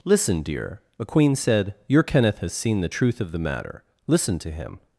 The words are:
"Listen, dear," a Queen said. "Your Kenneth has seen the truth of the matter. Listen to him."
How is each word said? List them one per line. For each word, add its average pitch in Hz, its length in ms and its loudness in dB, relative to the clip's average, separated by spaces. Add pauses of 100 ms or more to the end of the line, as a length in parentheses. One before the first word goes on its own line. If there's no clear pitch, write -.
"Listen, 175 380 2
dear," 69 400 -8 (180)
a 117 60 -4
Queen 147 320 4
said. 104 400 0 (120)
"Your 147 160 4
Kenneth 117 380 2
has 87 140 -6
seen 107 280 0
the 82 80 -2
truth 120 340 -2
of 87 100 -6
the 85 80 -6
matter. 71 460 -6 (220)
Listen 131 320 0
to 80 120 -8
him." 78 280 -10 (200)